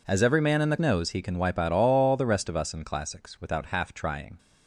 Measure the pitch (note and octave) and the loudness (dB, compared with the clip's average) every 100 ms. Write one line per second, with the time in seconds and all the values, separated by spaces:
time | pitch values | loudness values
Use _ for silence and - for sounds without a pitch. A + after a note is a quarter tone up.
0 | - F#2+ A#2+ D#3 D3+ D3+ D3+ D3+ E3 F2+ | 0 2 4 4 2 2 2 2 2 2
1 | E2+ F#2 F#2+ F2 F2+ F2 E2 F2 A#2+ C3+ | 0 -4 -4 0 0 0 0 4 4 4
2 | C3+ C3+ B2+ G2+ - D#2+ D#2 D#2+ D2+ D2 | 2 2 2 0 0 -4 -4 -8 -8 -8
3 | D2 - - - F2 D#2 - F#2 E2 - | -8 -14 -20 -16 -6 -6 -4 -4 -6 -6
4 | D#2+ D2 - - _ _ | -6 -6 -12 -18 _ _